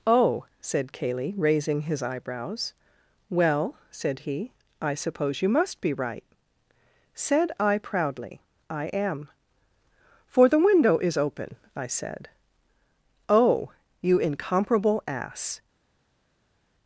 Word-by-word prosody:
'Oh,' 235 +2 +4
said 135 -2 -3
Cayley, 125 +9 -4
raising 150 -3 +2
his 150 -2 -3
eyebrows. 125 - -5 0.6
'Well,' 165 -5 +1
said 135 -1 -4
he, 150 - -6 0.3
'I 150 -3 -1
suppose 145 -3 -3
you 190 - +3
must 325 - +1
be - - -1
right.' - - -5 0.9
Said 315 +3 +1
I 205 0 +3
proudly, 155 - -4 0.3
'I 150 -2 -5
am. 165 -6 -4 1.0
For 255 0 +8
the 305 +5 +4
window 330 - +7
is 175 -3 -1
open,' 145 -2 -3 0.2
I - - -6
said. - - -6 1.0
Oh, 220 +3 +5 0.3
you 180 0 +5
incomparable 205 - +1
ass!" - - -6
170 Hz, 110 wpm, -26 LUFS, 145-215 Hz, 1.0 s, For